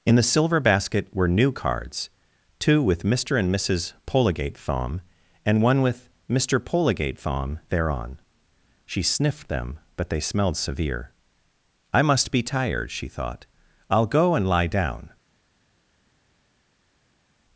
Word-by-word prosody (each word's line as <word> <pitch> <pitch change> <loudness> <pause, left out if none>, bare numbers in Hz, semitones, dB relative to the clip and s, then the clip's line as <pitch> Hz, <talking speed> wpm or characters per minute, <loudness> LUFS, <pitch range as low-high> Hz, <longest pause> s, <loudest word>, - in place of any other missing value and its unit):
In 115 - +6
the 120 - +6
silver 155 +7 +4
basket 105 -4 +2
were 90 -1 +1
new 110 +11 +4
cards, 65 - -4 0.5
two 150 0 +4
with 90 -10 +1
"Mister 125 +6 +1
and 95 -6 +1
Missus 95 -2 -1
Polegate 90 - 0
Thom," 65 +8 -4 0.4
and 105 +1 +4
one 130 +4 +4
with 125 -1 -2 0.2
"Mister 130 +1 +2
Polegate 140 - -1
Thom" 70 +3 -5
thereon; 70 -7 -2 0.7
she - - -4
sniffed 150 +1 0
them, 65 0 -6 0.2
but - - -4
they 80 - -2
smelled 95 +2 0
severe. 70 -5 -4 0.8
"I 140 - +6
must 140 -4 +3
be 125 -2 +2
tired," 130 0 -3
she - - -6
thought, - - -8 0.5
"I'll 110 +3 +4
go 165 - +4
and 95 - +1
lie 85 -2 +3
down." 85 -7 -3
100 Hz, 135 wpm, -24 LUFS, 80-130 Hz, 0.8 s, In